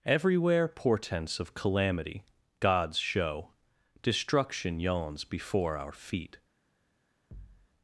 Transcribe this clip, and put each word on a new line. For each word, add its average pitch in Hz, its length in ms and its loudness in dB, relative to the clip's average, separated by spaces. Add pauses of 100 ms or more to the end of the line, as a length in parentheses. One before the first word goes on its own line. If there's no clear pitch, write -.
Everywhere 170 600 4
portents 101 720 0
of - 140 -8
calamity 98 720 0 (340)
Gods 90 380 2
show: 80 540 -2 (500)
destruction - 800 0
yawns 85 440 -2
before 85 540 -2
our 71 140 -8
feet. - 480 -10 (1400)